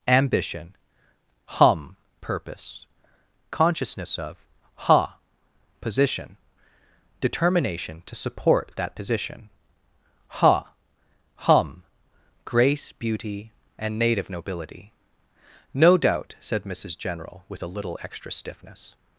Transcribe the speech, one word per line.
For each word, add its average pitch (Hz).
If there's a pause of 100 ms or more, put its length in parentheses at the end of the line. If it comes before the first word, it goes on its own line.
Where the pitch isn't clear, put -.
Ambition 113 (680)
hum 101 (260)
purpose, - (640)
consciousness 156
of 78 (320)
ha - (600)
position, 110 (840)
determination 120
to -
support -
that 92
position 107 (800)
ha, - (640)
hum 87 (600)
grace, 135
beauty, 107 (260)
and 110
native 113
nobility.' 87 (800)
'No 170
doubt,' 95
said 104
Missus 92
General 87
(with 95
a 90
little 92
extra -
stiffness). - (240)